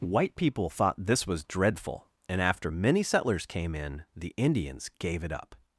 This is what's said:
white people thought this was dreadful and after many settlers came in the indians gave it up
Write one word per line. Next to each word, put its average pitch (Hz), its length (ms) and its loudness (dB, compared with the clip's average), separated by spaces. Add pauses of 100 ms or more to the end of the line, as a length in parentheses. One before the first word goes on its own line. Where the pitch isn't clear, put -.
white 104 340 2
people 120 360 0
thought 98 260 2
this 107 300 2
was 85 160 -2
dreadful - 640 -2 (200)
and 92 140 0
after 90 300 2
many 120 340 2
settlers 107 420 0
came 82 300 -4
in 73 300 -8 (100)
the 82 220 -8
indians 101 600 0
gave 85 260 -4
it 80 80 -4
up - 240 -10 (220)